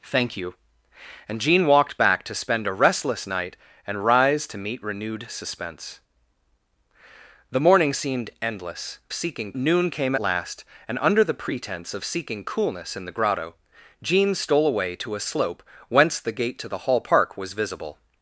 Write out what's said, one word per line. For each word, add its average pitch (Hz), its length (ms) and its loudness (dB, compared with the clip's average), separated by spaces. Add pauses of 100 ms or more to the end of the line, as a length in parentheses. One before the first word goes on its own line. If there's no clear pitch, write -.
"Thank 123 320 -2
you." 90 200 -6 (720)
And 110 100 -6
Jean 165 280 4
walked 143 300 4
back 98 260 4
to 107 120 -10
spend 113 300 -2
a 98 80 0
restless 120 540 2
night 92 280 -4 (300)
and 101 180 -4
rise 131 440 4
to - 100 -12
meet 104 240 -8
renewed 107 480 -8
suspense. - 720 -12 (1500)
The 127 80 0
morning 160 340 6
seemed 131 380 -4 (100)
endless, 95 580 -8 (140)
seeking - 440 -6
noon 170 340 2
came 135 300 -2
last, 90 440 -2 (220)
and 117 140 -4
under 202 220 4
the 165 120 2
pretense 98 600 -6
of 101 100 -6
seeking 110 400 -6
coolness 117 520 -4
in 95 80 -8
the 87 80 -10
grotto, 90 420 0 (480)
Jean 196 320 2
stole 156 320 2
away 95 300 0
to - 180 -6
a 104 60 -4
slope 101 420 -2 (260)
whence 147 320 4
the 113 120 -4
gate 120 280 -4
to - 80 -10
the 98 160 -6
Hall 127 160 4
park - 360 2
was 95 160 -8
visible. 92 460 -6 (240)